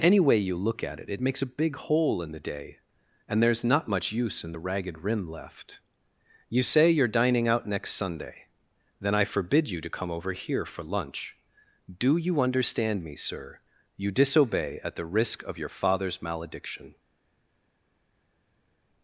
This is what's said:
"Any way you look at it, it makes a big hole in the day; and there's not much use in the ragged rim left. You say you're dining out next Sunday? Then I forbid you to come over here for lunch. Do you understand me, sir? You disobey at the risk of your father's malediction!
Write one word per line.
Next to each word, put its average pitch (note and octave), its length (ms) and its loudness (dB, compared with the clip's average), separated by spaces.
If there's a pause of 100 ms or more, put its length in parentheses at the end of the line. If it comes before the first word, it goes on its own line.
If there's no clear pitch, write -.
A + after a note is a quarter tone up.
"Any G3 180 6
way C#3 180 6
you F#2 200 0
look G#2 260 -2
at D2 160 -6
it, - 120 -10
it G2+ 100 -4
makes C3 220 0
a B2+ 140 -4
big D#3 200 -2
hole D3+ 460 2
in D#2 100 -8
the D#2 80 -10
day; D2 380 -8 (500)
and G#2+ 140 4
there's A#2 240 4
not C3+ 220 4
much G#2 260 -2
use A#2 300 -2
in E2 100 -8
the E2 60 -8
ragged F2+ 440 -4
rim G2+ 260 -2
left. - 520 -14 (680)
You B2+ 140 2
say D3+ 260 6
you're C#3 260 4
dining A#2+ 340 4
out A#2 200 2
next G2+ 280 -2
Sunday? D#2+ 500 -6 (540)
Then G2+ 160 0
I G#2 80 4
forbid A#2+ 460 0
you E2+ 120 -4
to E2 160 -8
come F2 140 -4
over F2 220 -4
here G#2 320 -4
for - 180 -10
lunch. D#2+ 520 -6 (540)
Do B2+ 260 2
you E3+ 240 0
understand A#2 640 0
me, D2+ 120 -10
sir? - 440 -4 (360)
You G2 160 -2
disobey G2 720 4
at E2+ 100 -4
the E2+ 120 -4
risk G2+ 360 0
of F2 160 -8
your D2+ 120 -6
father's F#2+ 520 0
malediction! E2 720 -8 (2000)